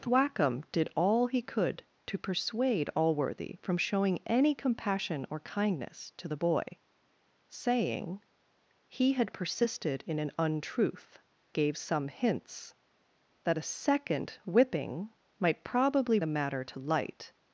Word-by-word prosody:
Thwackum 240 - +3
did 160 -2 +1
all 215 +8 +4
he 250 0 0
could 240 - -2 0.2
to 195 - -3
persuade 195 - 0
Allworthy 160 +2 0
from 180 -2 0
showing 195 0 +2
any 280 +6 +4
compassion 195 - -1
or 155 - -5
kindness 200 - -3
to 175 - -8
the 155 - -3
boy, 170 +2 +2 0.8
saying, 235 - -1 0.7
"He 260 +1 +2
had 245 -3 +1
persisted 180 - -1
in 160 - -2
an 150 -1 -2
untruth;" 155 -2 -1 0.3
gave 150 -1 +1
some 150 -4 -2
hints, 230 - -3 0.7
that 165 -2 +2
a - - -4
second 285 - -1
whipping 230 -5 +2 0.3
might 165 -2 +2
probably 250 - +3
the 160 - 0
matter 140 -4 -1
to 130 - -11
light. 155 +4 -2
180 Hz, 125 wpm, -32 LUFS, 155-240 Hz, 0.8 s, all